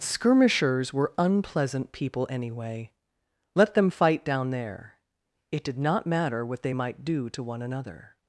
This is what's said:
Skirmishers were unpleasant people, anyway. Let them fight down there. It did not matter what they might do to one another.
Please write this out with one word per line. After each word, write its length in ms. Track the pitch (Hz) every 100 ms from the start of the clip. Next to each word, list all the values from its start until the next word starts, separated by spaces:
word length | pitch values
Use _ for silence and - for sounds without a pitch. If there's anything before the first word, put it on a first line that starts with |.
Skirmishers 880 | - - 233 262 254 - 143 127 127
were 220 | 135 143 -
unpleasant 720 | 175 202 185 160 139 131 -
people, 360 | - 135 123 127
anyway. 640 | 127 120 117 113 113 113 _ _ _ _ _ _
Let 200 | 175 208
them 160 | - 190
fight 360 | - 165 160
down 280 | - 135 127
there. 480 | 127 113 95 113 _ _ _ _ _ _
It 140 | 151
did 140 | - 127
not 260 | 147 196
matter 400 | 170 165 160 117
what 160 | 120 123
they 140 | 135
might 320 | 127 123 -
do 240 | 135 156 117
to 120 | -
one 200 | 120 117
another. 560 | 123 131 123 76 - _